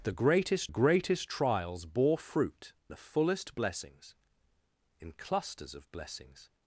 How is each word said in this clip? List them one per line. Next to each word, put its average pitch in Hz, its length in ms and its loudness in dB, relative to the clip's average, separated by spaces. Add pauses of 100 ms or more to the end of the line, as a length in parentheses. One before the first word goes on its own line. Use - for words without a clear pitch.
The 110 80 0
greatest 170 600 2
greatest 175 640 2
trials 90 580 0
bore 131 320 4
fruit - 560 -2 (140)
the - 80 -14
fullest - 600 -2
blessings 73 600 -6 (840)
in 82 140 -14
clusters - 600 -6
of 71 180 -16
blessings. 67 600 -14 (160)